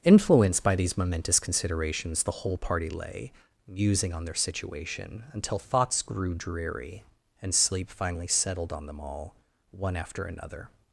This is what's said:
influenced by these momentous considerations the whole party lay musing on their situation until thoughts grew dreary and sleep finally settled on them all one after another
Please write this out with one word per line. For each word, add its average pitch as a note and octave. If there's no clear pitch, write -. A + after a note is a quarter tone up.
influenced D#3+
by G2
these F#2
momentous F2+
considerations D#2+
the -
whole F#2
party E2
lay F#2
musing F#2+
on E2
their D#2+
situation -
until G#2
thoughts -
grew F#2+
dreary E2
and G2
sleep -
finally F2
settled F2
on D2+
them D2
all D2
one F#2+
after E2
another E2+